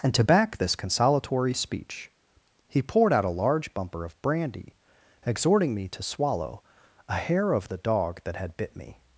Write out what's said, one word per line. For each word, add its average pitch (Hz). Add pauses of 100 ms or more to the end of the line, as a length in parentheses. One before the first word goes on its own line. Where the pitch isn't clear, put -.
And 127
to 123
back 185
this -
consolatory 127
speech, - (580)
he 135
poured 214
out 104
a 92
large 123
bumper 87
of -
brandy, 143 (500)
exhorting 156
me 95
to -
swallow 87 (460)
"a 92
hair 180
of 104
the 95
dog 92
that 85
had 90
bit -
me." - (160)